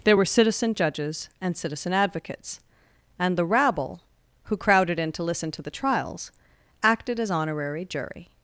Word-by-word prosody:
There 210 -1 +7
were 195 -1 +5
citizen 225 +2 +3
judges 155 -4 -2
and 180 -2 -2
citizen 165 +2 -5
advocates, 190 -4 -2 0.6
and 180 0 +1
the 175 - +2
rabble, 235 +11 +2 0.4
who 215 - -2
crowded 190 -4 +4
in 160 -1 -1
to 170 - -5
listen 170 -1 -3
to 155 - -9
the 150 - -9
trials, 270 - -2 0.5
acted 230 +2 +3
as 225 -3 -2
honorary 155 -1 -2
jury. 185 - -9
180 Hz, 155 wpm, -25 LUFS, 160-215 Hz, 0.6 s, There